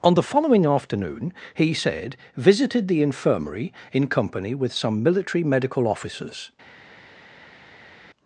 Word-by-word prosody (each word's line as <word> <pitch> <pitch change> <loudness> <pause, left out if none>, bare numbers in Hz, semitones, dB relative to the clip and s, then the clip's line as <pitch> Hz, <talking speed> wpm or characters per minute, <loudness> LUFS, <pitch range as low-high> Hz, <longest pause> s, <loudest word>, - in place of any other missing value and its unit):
On 175 +1 +7
the 175 - +4
following 270 - +4
afternoon 120 - -2 0.2
he" 160 -1 +2
said 125 -3 -3 0.2
visited 230 +2 +3
the 170 -5 +2
Infirmary 75 - -1 0.2
in 135 +2 +2
company 110 -4 -3
with 130 -2 -3
some 110 -4 -2
military 175 +1 +1
medical 130 -3 0
officers. 105 - -7
140 Hz, 115 wpm, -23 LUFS, 120-175 Hz, 0.2 s, On